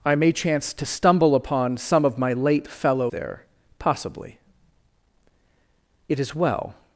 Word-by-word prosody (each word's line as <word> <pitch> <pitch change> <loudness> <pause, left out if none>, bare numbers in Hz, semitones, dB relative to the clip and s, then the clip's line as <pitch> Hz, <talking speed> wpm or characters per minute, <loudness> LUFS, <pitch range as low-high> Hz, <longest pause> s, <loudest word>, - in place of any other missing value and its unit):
I 145 0 +3
may 160 +3 +4
chance 150 -4 -2
to 145 - -8
stumble 165 +1 +4
upon 125 -2 -1
some 140 +5 +2
of 135 -4 0
my 130 -1 0
late 145 +4 0
fellow 130 -2 0
there, - - -9 0.3
possibly. - - -5 1.7
It 150 - -1
is 140 0 -4
well. 165 -1 -2
145 Hz, 140 wpm, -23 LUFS, 130-155 Hz, 1.7 s, may